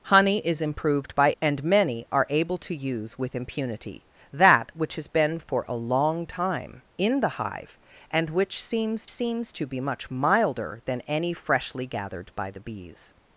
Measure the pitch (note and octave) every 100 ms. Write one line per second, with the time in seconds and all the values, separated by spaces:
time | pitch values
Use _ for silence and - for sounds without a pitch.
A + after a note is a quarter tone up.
0 | - G3 G3 G#3 E3 D#3 D3+ D3+ - C#3+
1 | C#3 - C#3+ - D3+ C#3+ D3+ G3+ F3 A#2
2 | - C#3 C3 D3+ E3 F3+ - D#3 C3+ A#2+
3 | A2 - B2+ B2+ B2 - C3 G#2+ A2 C2+
4 | _ _ - C#3 F#3 B2+ - D#3+ D#3 -
5 | D3 D#3+ D3+ E3 - B2+ - A#2+ A#2 B2+
6 | D3+ E3 E3 - F#3 D3+ C#2 C3 _ -
7 | G3+ C4+ G3 - G#2 G2 - - _ -
8 | - D#3+ D#3+ E3 G3 - - A3+ A3 A3
9 | - - A#3 A#3 A#3 - C3 C3 C#3 A#2+
10 | - B2+ C#3+ G#3 G3+ A#2+ F2+ A2 - B2+
11 | - D3+ F3 E3+ - C3+ - - C3 A2+
12 | G2 F#2 F#2+ - G2 G2 A#2 G#2 F2 E2+
13 | - _ _